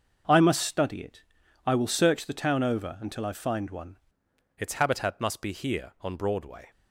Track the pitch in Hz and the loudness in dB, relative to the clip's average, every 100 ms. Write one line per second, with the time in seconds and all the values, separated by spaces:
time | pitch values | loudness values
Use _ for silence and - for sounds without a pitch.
0 | _ _ - 160 165 156 - - 139 - | _ _ 6 8 8 4 -2 0 -2 -2
1 | - - _ _ _ _ - 127 120 - | -12 -18 _ _ _ _ 0 2 2 4
2 | 170 151 - 135 151 139 127 113 90 92 | 4 4 -4 -4 0 0 2 0 -4 -8
3 | 107 - 104 98 127 110 98 90 87 92 | -10 -6 -6 -4 -4 -2 -4 -8 -12 -18
4 | _ _ _ _ _ _ 101 - 143 127 | _ _ _ _ _ _ -8 0 0 2
5 | 101 - 110 - 104 90 139 92 65 _ | -2 -2 -4 -4 -8 -6 -4 -4 -6 _
6 | 95 90 101 101 69 62 - _ _ | -8 -4 -2 -4 -6 -18 -20 _ _